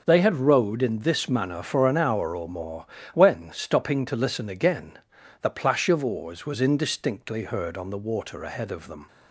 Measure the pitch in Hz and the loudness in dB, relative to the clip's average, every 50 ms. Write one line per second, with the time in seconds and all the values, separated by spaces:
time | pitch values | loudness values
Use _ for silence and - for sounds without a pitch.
0 | _ - 165 180 180 220 180 135 127 143 147 131 110 101 107 120 131 117 110 107 | _ 6 6 6 6 4 2 4 6 6 6 6 6 2 0 0 0 0 0 0
1 | 110 160 156 - - - 131 117 95 92 87 85 92 - - 139 131 131 135 165 | 0 0 0 0 -2 -2 0 -2 0 -4 -6 -8 -8 -2 2 4 4 4 4 2
2 | 160 131 113 104 85 80 85 87 85 85 90 87 80 80 80 80 - _ - - | 2 2 0 0 -2 -2 -4 -4 -6 -6 -6 -8 -8 -8 -8 -10 -12 _ -20 -20
3 | - - - 156 185 196 98 82 82 82 - - - - - 131 - - 143 139 | -20 -6 4 6 6 6 6 0 -10 -14 -12 -12 -4 0 0 0 2 0 -2 -2
4 | 127 - 131 113 123 120 - - 113 104 95 92 143 180 170 98 78 76 - - | -2 -4 -2 -2 -2 -2 -2 -6 -8 -8 -4 0 0 0 0 0 -10 -16 -20 -20
5 | _ _ _ - - - - _ - 113 - - - 135 127 - - - 175 151 | _ _ _ -20 -20 -20 -16 _ -4 -4 -4 0 0 0 0 2 2 2 2 2
6 | 139 120 101 80 73 82 85 - - 147 143 110 131 135 147 143 156 - - - | 2 -2 -2 -4 -6 -10 -12 -10 -8 -8 -2 0 2 2 2 2 0 -2 -4 -4
7 | - 143 104 95 _ - 113 113 98 - - 101 87 85 80 92 92 95 98 101 | -4 -4 -4 -4 _ -8 -6 -6 -6 -4 -4 -4 -4 -4 -6 -8 -8 -8 -8 -6
8 | 104 110 113 101 - - - 76 80 82 - - 113 98 95 82 80 - 78 73 | -4 -4 -4 -4 -6 -8 -12 -10 -10 -8 -6 -8 -6 -6 -8 -10 -10 -14 -16 -16
9 | 71 - _ _ _ _ | -16 -20 _ _ _ _